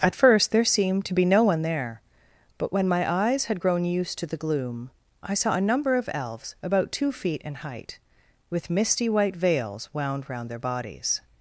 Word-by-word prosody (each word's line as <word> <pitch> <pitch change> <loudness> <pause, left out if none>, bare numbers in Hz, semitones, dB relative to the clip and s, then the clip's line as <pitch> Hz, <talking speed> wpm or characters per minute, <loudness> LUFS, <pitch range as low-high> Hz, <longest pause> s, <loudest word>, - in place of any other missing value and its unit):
At 185 - +3
first 245 -7 +6
there 225 +1 +5
seemed 195 -3 +3
to 185 - -4
be 185 -1 +4
no 195 +5 +6
one 170 -8 +3
there, 135 -9 -4 0.5
but - - -4
when 195 -1 +1
my 175 -1 +1
eyes 225 +10 +1
had 220 -5 -2
grown 175 -1 +1
used 180 0 -2
to 170 - -4
the 160 - -6
gloom 130 -6 -4 0.3
I 200 - -4
saw 220 +3 +2
a 185 - 0
number 255 +6 +2
of 250 -2 -1
Elves 120 -6 -7
about 190 0 0
two 285 0 0
feet 180 - -4
in 150 -1 -9
height, 125 - -11 0.5
with 175 0 -5
misty 220 +5 +2
white 205 -3 +2
veils 135 - -1
wound 140 -2 -4
round 120 -2 -7
their 120 0 -9
bodies. 125 -3 -3
180 Hz, 200 wpm, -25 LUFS, 140-205 Hz, 0.5 s, first